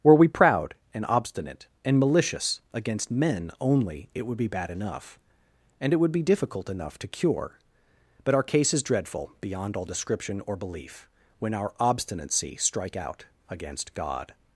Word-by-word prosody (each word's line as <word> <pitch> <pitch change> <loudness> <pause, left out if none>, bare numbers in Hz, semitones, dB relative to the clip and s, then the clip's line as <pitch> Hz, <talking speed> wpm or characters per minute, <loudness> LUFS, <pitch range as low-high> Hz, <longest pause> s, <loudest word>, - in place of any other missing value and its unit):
Were 155 0 +12
we 165 +2 +10
proud 155 - +5 0.2
and - - -5
obstinate - - -2 0.2
and 135 +1 +5
malicious 145 +5 +3
against 115 -1 -3
men 120 - 0
only 130 - +1
it 125 - -5
would 120 -1 -5
be 115 - 0
bad 90 -4 -5
enough, 95 +3 -8 0.6
and 135 +4 +1
it - - +6
would 165 0 +4
be 170 0 0
difficult 180 - +1
enough 85 -7 -8
to - - -8
cure, - - -1 0.6
but 135 - +2
our 135 - +6
case 145 +2 +3
is 155 - +4
dreadful - - -3
beyond 100 +1 -6
all 90 -1 -4
description 100 +2 -4
or 105 - -3
belief 95 -3 -11 0.3
when 110 0 -3
our 105 -1 -4
obstinacy 120 0 0
strike - - 0
out - - -8 0.2
against - - -8
God. - - -6
115 Hz, 165 wpm, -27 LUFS, 95-140 Hz, 0.6 s, Were